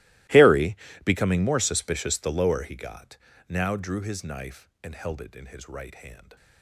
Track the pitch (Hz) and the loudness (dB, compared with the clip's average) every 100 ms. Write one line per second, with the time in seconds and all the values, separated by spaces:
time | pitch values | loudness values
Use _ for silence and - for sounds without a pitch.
0 | _ _ - 143 135 73 80 110 - - | _ _ 6 10 10 8 0 -4 -16 -6
1 | - 95 101 90 101 143 - 80 - 82 | -2 0 2 2 2 0 -2 -4 -4 -6
2 | - - 78 82 90 71 - 69 62 55 | -4 -4 -4 0 0 0 -6 -14 -14 -16
3 | - - _ - _ 87 92 104 90 98 | -20 -20 _ -20 _ -4 -2 -4 -4 -6
4 | 101 95 82 67 65 67 _ _ 82 82 | -6 -8 -10 -12 -12 -16 _ _ -18 -10
5 | 85 76 57 65 67 71 67 67 67 - | -8 -8 -12 -16 -20 -18 -16 -14 -16 -18
6 | 67 58 - - _ _ | -20 -20 -20 -20 _ _